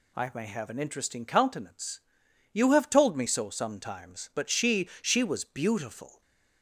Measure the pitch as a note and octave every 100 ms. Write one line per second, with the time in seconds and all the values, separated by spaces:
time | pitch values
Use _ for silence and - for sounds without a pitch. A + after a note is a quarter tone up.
0 | _ - B2+ A#2+ A2 G#2+ G#2+ A#2 D3 D3
1 | - B2 A#2 G3 C4 D#3+ F#2 - - -
2 | _ _ _ _ _ G3+ B3+ D4 - C#4+
3 | C#4 C#3+ A#2+ - G#2 - A2+ G2+ - F#2+
4 | F2+ F#2 - - C#3+ - A#3+ G#3 E3+ -
5 | - A#3+ A#3 A#2 - - F3 A3 B2 -
6 | - _ _ _ _ _